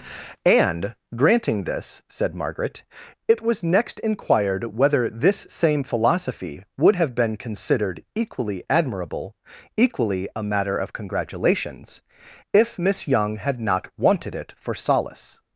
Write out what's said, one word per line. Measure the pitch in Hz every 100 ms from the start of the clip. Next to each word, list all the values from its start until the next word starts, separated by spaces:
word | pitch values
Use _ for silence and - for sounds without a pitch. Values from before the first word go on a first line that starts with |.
| - - - - 175
"And, | 233 113 85 101 - _
granting | 117 147 233 185 107
this," | 82 73 - - _
said | - 98
Margaret, | 85 78 - 107 - _ - - _ -
"it | 226
was | 226 226
next | 170 185 - -
inquired | 220 214 - 120 101 95 -
whether | 110 139 139 120
this | 113 156 202 -
same | - 160 151
philosophy | 131 117 117 175 - - 85 76 -
would | - 170
have | 185 156
been | 120 117
considered | 110 120 107 - 131 101 90 _
equally | 214 226 - 107 98 -
admirable, | 147 147 98 87 78 87 - _ - -
equally | - 240 - 110 95 95 113
a |
matter | 104 104 98 98
of | 95
congratulations, | - 101 95 82 92 95 98 80 64 73 - _ _ - - _
if | 196 226 -
Miss | 175 196 -
Young | 120 104 107
had | 131 123
not | 110 92 - -
wanted | 131 196 101
it | 85 76
for | - -
solace." | 110 - 131 80 - - - _